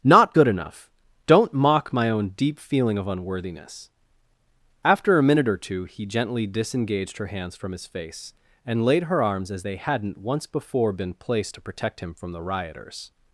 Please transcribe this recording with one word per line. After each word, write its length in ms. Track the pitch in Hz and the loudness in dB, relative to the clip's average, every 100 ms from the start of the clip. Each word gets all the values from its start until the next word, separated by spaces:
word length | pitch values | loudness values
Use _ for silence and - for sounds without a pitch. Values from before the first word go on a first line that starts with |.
"Not 320 | 131 190 220 | 8 8 8
good 160 | 160 135 | 6 4
enough! 440 | 92 76 - - _ _ _ | 2 -4 -14 -20 _ _ _
Don't 280 | - 202 233 | 6 6 6
mock 400 | 135 139 151 - | 2 4 4 0
my 180 | 123 117 | 0 0
own 180 | 110 101 | 0 -2
deep 280 | 95 143 151 | -2 -4 -4
feeling 400 | - 139 120 101 | -2 0 2 0
of 80 | 98 | -4
unworthiness." 840 | 92 92 92 90 78 76 - - _ _ _ _ _ _ _ _ _ | -6 -6 -6 -8 -12 -16 -20 -20 _ _ _ _ _ _ _ _ _
After 320 | 156 196 - 175 | 2 4 4 4
a 60 | |
minute 260 | 139 151 120 | 6 4 2
or 80 | 92 | -2
two 280 | - 95 | -4 -8
he 200 | 92 - | -8 -12
gently 420 | 104 113 117 120 104 | -4 -4 -2 -4 -4
disengaged 720 | 104 110 131 107 101 95 - | -4 -4 -4 -2 -2 -4 -8
her 100 | 98 | -8
hands 300 | 98 90 - | -8 -10 -10
from 160 | 98 | -10
his 140 | 90 - | -10 -10
face, 460 | 92 82 - - _ _ _ | -10 -10 -14 -18 _ _ _
and 200 | 120 117 | -4 0
laid 200 | 117 160 | 2 2
her 180 | 165 170 | 0 0
arms 280 | 107 95 92 | 0 -2 -6
as 140 | 98 | -8
they 140 | 98 95 | -8 -8
hadn't 420 | - 135 101 - | -4 -4 -4 -8
once 280 | 101 147 - | -6 -6 -4
before 460 | 147 - 131 110 | -8 -4 -2 0
been 220 | 95 92 | -2 -8
placed 400 | 90 - 113 98 | -8 -4 -4 -4
to 60 | - | -10
protect 400 | - - 113 - | -14 -6 -8 -6
him 120 | 90 | -12
from 200 | 80 90 | -10 -12
the 100 | 85 | -10
rioters. 720 | 87 95 85 - - - - _ _ | -6 -6 -6 -12 -16 -18 -18 _ _